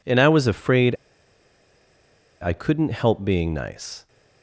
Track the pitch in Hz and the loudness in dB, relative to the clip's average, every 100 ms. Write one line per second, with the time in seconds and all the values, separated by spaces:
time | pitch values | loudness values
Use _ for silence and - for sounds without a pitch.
0 | - 127 147 160 127 95 - 127 123 - | 0 2 4 4 2 -2 0 2 2 -2
1 | _ _ _ _ _ _ _ _ _ _ | _ _ _ _ _ _ _ _ _ _
2 | _ _ _ _ 90 85 - 156 156 - | _ _ _ _ -6 -4 -2 -2 -2 0
3 | 117 98 101 92 82 78 53 - - - | -2 0 -2 0 -2 -4 -8 -12 -18 -18
4 | _ _ _ _ | _ _ _ _